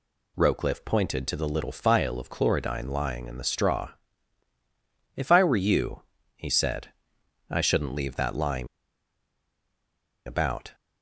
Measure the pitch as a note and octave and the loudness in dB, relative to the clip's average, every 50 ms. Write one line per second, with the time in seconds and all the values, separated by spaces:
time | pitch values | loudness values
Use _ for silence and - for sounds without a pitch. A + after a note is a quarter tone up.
0 | _ _ _ _ _ _ _ - E2+ D2 C2+ - - C#2+ C#2 - - - - G#2+ | _ _ _ _ _ _ _ 4 4 4 4 2 -2 -2 -2 -2 -2 0 0 0
1 | G2 - - C2+ C2 - - D2 D#2 D2+ D2 D#2 C2 B1+ - - - A2+ A#2 G#2+ | 0 0 -2 -4 -4 -4 -4 -2 -2 -2 -2 -2 -2 -4 -8 0 2 4 4 4
2 | D2+ B1 A#1+ B1 A#1+ - - - - A#2+ G2 D2 - A1 A#1 A1+ A#1 C2 C2+ C#2+ | 2 0 -2 -4 -6 -8 -4 0 2 2 2 2 0 -2 -4 -4 -4 -4 -2 -2
3 | C#2+ C#2 A#1+ A#1+ B1 A#1+ A#1+ B1 C2+ - - - G2+ F#2+ C#2+ G#1 G1+ - - _ | -2 -2 -4 -6 -8 -8 -8 -6 -4 -4 -2 2 2 2 2 0 -4 -8 -12 _
4 | _ _ _ _ _ _ _ _ _ _ _ _ _ _ _ _ _ _ _ _ | _ _ _ _ _ _ _ _ _ _ _ _ _ _ _ _ _ _ _ _
5 | _ _ _ - C3 - E3+ F#3 F#3+ E3+ B2+ G2+ F#2 G#2 G2 C#2+ B1 A1 A1 - | _ _ _ -8 2 4 6 6 6 4 4 2 4 4 4 4 2 -2 -6 -10
6 | - _ _ _ _ _ _ _ - C#2+ - - - C2 G#1+ G1+ - - _ _ | -16 _ _ _ _ _ _ _ -6 -2 0 0 0 0 -2 -4 -8 -14 _ _
7 | _ _ _ _ _ _ _ _ _ _ - E2+ D#2+ - - D#2+ D2 C2+ C2 D2 | _ _ _ _ _ _ _ _ _ _ -2 0 0 2 2 0 0 -2 -4 -4
8 | C#2 C2+ B1 - C#2 A#1+ G1+ C#2 D2+ D2 C2+ B1+ B1 - _ _ _ _ _ _ | -4 -4 -2 -2 -4 -2 -2 -2 -2 -2 -2 -4 -6 -10 _ _ _ _ _ _
9 | _ _ _ _ _ _ _ _ _ _ _ _ _ _ _ _ _ _ _ _ | _ _ _ _ _ _ _ _ _ _ _ _ _ _ _ _ _ _ _ _
10 | _ _ _ _ _ - C2 E2 D#2+ C2+ A#1 A1 - - - _ _ _ _ _ | _ _ _ _ _ -6 -2 -2 0 0 -2 -4 -8 -14 -20 _ _ _ _ _